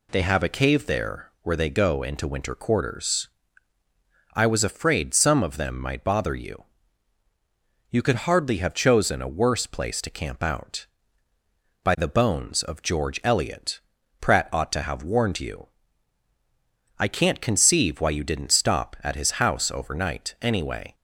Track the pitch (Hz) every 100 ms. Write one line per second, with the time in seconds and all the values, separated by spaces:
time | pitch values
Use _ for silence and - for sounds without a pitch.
0 | _ 98 87 95 85 - 135 147 - 60
1 | 53 50 - _ 85 82 80 104 98 71
2 | 64 73 73 67 67 62 - 107 60 -
3 | - - - _ _ _ _ _ _ _
4 | _ _ _ - 113 110 95 - 165 123
5 | 67 - 147 151 85 69 67 64 65 65
6 | - 104 87 65 58 - _ _ _ _
7 | _ _ _ _ _ _ _ _ _ 120
8 | 131 120 - 180 143 98 90 - 135 117
9 | 87 67 65 76 123 117 - - 60 -
10 | - - 73 62 82 67 - - - _
11 | _ _ _ _ _ _ _ _ - 90
12 | 80 117 120 76 60 - - 76 - 82
13 | 71 - 117 110 117 - - - _ _
14 | _ _ - 101 - 82 78 76 73 65
15 | 76 117 110 80 60 50 50 _ _ _
16 | _ _ _ _ _ _ _ _ _ _
17 | 104 - 175 - - 98 - 170 95 69
18 | 78 76 71 71 69 - - 80 58 -
19 | 71 - 69 - 117 76 - 67 - 71
20 | 92 58 - - 120 107 71 58 50 _